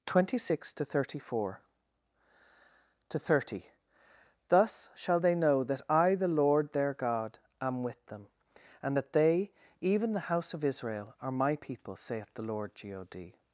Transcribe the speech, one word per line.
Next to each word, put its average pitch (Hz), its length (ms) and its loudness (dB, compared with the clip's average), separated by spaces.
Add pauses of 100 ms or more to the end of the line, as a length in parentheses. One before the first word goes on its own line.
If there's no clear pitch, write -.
Twenty 190 460 2
six - 240 -2
to 147 120 -4
thirty - 460 -4
four 104 300 -4 (1500)
to 156 100 -4
thirty 131 460 0 (840)
Thus 202 480 4
shall 175 240 0
they 175 160 2
know 147 260 4
that 131 260 -2
I 175 280 4
the 185 120 -2
LORD 147 440 2
their 143 220 0
God 117 440 -4 (240)
am 127 220 -4
with 120 240 -8
them, 104 200 -14 (540)
and 139 160 -2
that - 180 -2
they, 165 380 4 (300)
even 208 320 2
the 185 160 -4
house 170 240 -2
of 151 100 -6
Israel, 113 560 -4
are 131 120 -6
my 139 260 0
people, 123 400 -12
saith 110 400 -6
the 110 80 -8
Lord 107 320 -6
GOD. 92 600 -12 (200)